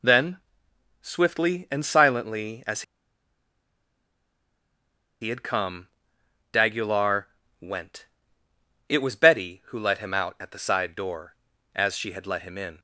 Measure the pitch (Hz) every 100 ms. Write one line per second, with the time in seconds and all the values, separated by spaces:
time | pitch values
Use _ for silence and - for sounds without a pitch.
0 | 123 123 160 185 _ _ _ _ _ _
1 | - - 170 - 170 180 180 139 147 156
2 | 143 123 110 107 107 110 - 107 - _
3 | _ _ _ _ _ _ _ _ _ _
4 | _ _ _ _ _ _ _ _ _ _
5 | _ _ 110 120 - 113 95 90 87 _
6 | _ _ _ _ _ 110 110 110 107 104
7 | 101 101 - _ _ _ 90 95 82 -
8 | - _ _ _ _ _ _ _ _ 143
9 | 131 110 160 135 90 90 - 117 107 98
10 | 101 98 92 - 92 90 - 95 90 85
11 | 95 82 82 _ _ _ _ - 98 -
12 | 107 92 92 90 92 92 92 80